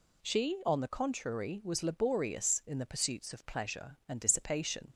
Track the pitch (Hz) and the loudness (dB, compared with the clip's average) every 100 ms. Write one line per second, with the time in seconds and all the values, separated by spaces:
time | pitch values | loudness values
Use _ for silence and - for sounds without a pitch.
0 | _ _ - 214 269 381 359 143 131 - | _ _ 0 2 2 0 2 2 2 0
1 | 269 254 127 113 104 202 208 170 165 165 | -2 0 -2 -2 -2 -4 -2 0 0 2
2 | 233 240 123 73 - - - 139 123 - | 2 4 0 0 0 0 0 -4 -4 -2
3 | - 120 - - - - 107 - - 135 | -2 -2 -8 -12 -6 -4 -4 -6 -10 -16
4 | - 123 - - - 151 165 - - | -8 0 4 4 2 0 0 -4 -8